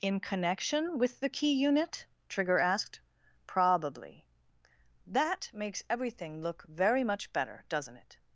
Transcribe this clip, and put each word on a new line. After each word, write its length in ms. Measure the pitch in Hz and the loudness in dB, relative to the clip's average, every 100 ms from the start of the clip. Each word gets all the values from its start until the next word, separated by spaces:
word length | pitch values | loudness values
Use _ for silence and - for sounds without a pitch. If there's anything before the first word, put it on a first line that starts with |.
"In 180 | 196 196 | 0 0
connection 760 | - 190 175 190 - 302 330 302 | -2 -2 0 0 -2 -2 -2 0
with 220 | 247 - | -2 0
the 100 | 269 | -6
key 240 | - 294 | 0 0
unit?" 540 | 269 285 285 339 - - _ _ | 2 4 4 2 -6 -16 _ _
Trigger 300 | - 180 175 | -4 2 4
asked. 440 | 180 202 - - _ _ _ _ | 4 0 -4 -12 _ _ _ _
"Probably." 800 | - 185 180 180 151 127 76 - _ _ _ _ _ _ _ _ | -4 2 4 4 2 -6 -14 -18 _ _ _ _ _ _ _ _
"That 460 | - 208 311 381 - | -4 0 0 -2 -8
makes 300 | 208 208 196 - | -8 -6 -6 -4
everything 520 | 233 254 240 160 156 | -2 -2 -6 -10 -6
look 240 | 160 165 - | -6 -6 -14
very 360 | 156 190 254 | 2 2 4
much 280 | 240 202 - | 2 -2 -2
better, 320 | 160 120 101 - | -2 -4 -6 -4
doesn't 280 | 156 139 120 | -4 -4 -16
it?" 200 | - - _ | -20 -20 _